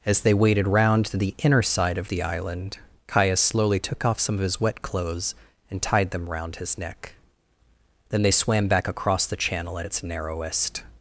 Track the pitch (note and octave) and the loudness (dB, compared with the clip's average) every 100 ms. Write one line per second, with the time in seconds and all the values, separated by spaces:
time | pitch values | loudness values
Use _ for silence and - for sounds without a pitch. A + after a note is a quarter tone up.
0 | - G2+ A2+ G2+ A2 G2+ G2 G#2 A2 A2 | 0 2 4 4 4 4 4 4 4 4
1 | G#2+ F#2+ G2 - D3+ C3+ G#2 - F2 F2+ | 2 0 -2 2 4 4 2 0 0 -2
2 | F2 F2 E2+ E2+ F2+ F2 F#2+ - - _ | -4 -4 -4 -4 -4 -6 -8 -12 -18 _
3 | - - G2 F#2 - A2 G#2+ G2 - - | 0 4 4 4 2 2 2 2 -2 -2
4 | A#2+ A2 - G2+ F#2+ - A2 - - F#2+ | -2 0 -2 -2 -2 0 -2 -2 -6 -4
5 | F2 E2+ - - - _ _ F#2+ - G#2+ | -4 -4 -6 -10 -20 _ _ -6 0 2
6 | F#2+ F2+ E2+ E2 E2 E2+ F2 - E2 - | 2 -4 -6 -6 -6 -8 -10 -8 -10 -10
7 | - - _ _ _ _ _ _ _ _ | -18 -20 _ _ _ _ _ _ _ _
8 | _ G#2+ G2+ - - G#2+ G2+ F#2+ F#2+ - | _ 2 2 2 2 2 4 2 0 -4
9 | - F#2+ - F#2+ - F2 E2+ F2 E2+ - | -2 0 -2 -4 -4 -4 -6 -8 -6 -6
10 | E2+ E2 D#2 D#2+ D#2+ - - - - - | -6 -6 -6 -6 -4 -4 -4 -8 -16 -20